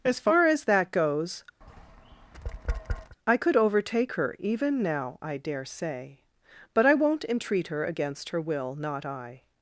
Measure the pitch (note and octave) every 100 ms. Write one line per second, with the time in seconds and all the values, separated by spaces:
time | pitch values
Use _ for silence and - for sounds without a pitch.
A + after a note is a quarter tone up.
0 | B3+ B3 - E4+ E4 D#4 - G3 F3+ F#3
1 | D#3 D3 F3 - - _ - - - -
2 | - - - - - - - - - -
3 | - - - A#3+ F4 B3+ A3 G#3 G#3 A#3
4 | B3+ - C#3 - G3 A3+ C#4+ C#4 F#3+ D3
5 | B2+ - D#3 C#3+ D#3 C#3 C3+ - E3+ B2+
6 | C3+ C#3 _ _ _ - - A3+ B3+ C#4+
7 | D4+ D#4 - A#3+ - G3 E3 D3+ D3+ D#3+
8 | C#3+ C#3+ - E3+ D#3+ D3 B2+ D3 D3+ C#3
9 | C#3+ C3+ A#2+ B2+ _ _